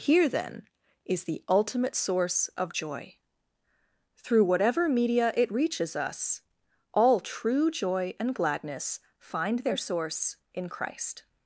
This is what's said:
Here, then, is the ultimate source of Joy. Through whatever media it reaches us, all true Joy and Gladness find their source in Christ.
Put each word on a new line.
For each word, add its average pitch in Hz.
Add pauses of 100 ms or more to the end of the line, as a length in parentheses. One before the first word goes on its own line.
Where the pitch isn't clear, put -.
Here, 330
then, 98 (400)
is 185
the -
ultimate 220
source 180 (100)
of 175
Joy. 151 (1040)
Through 220
whatever 233
media 240
it 233
reaches 240
us, - (500)
all 226
true 277
Joy 185
and 254
Gladness 151 (200)
find 202
their 226
source - (160)
in 180
Christ. - (200)